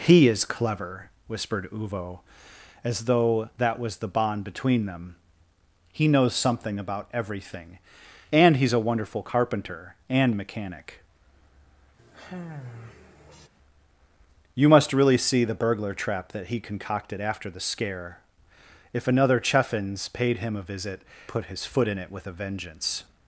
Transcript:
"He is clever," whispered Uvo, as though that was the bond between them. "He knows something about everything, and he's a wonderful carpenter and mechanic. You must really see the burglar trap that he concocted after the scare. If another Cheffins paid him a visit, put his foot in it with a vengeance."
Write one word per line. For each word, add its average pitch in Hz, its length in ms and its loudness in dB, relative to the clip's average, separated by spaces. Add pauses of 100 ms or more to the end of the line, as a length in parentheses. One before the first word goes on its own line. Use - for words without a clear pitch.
"He 170 240 10
is 107 180 2
clever," 95 680 -6 (160)
whispered 101 440 -6
Uvo, 92 500 -8 (640)
as 117 220 -4
though 117 440 2 (100)
that 117 180 0
was 117 200 -6
the 110 100 -8
bond 107 360 0
between 110 440 0
them. 87 260 -12 (800)
"He 151 160 0
knows 135 260 4
something 117 460 -2
about 101 340 -8
everything, 95 640 -8 (540)
and 156 260 6
he's 123 160 2
a 123 60 4
wonderful 110 420 -2
carpenter 98 760 -4 (120)
and 127 300 2
mechanic. 95 640 -10 (3500)
You 139 140 6
must 151 240 8
really 135 240 6
see 120 300 2
the 107 80 -4
burglar 107 400 0
trap - 400 -6
that 95 140 -8
he 117 120 -4
concocted 101 600 -6
after 107 280 -4
the 87 120 -12
scare. 90 580 -6 (720)
If - 160 -2
another 127 320 4
Cheffins 104 720 0
paid 120 300 -2
him 110 160 -4
a 98 60 -8
visit, 95 400 -10 (260)
put 110 160 -6
his - 220 -10
foot 117 220 0
in 101 100 -4
it 87 120 -10
with 98 160 -12
a 92 60 -10
vengeance." 90 720 -8 (240)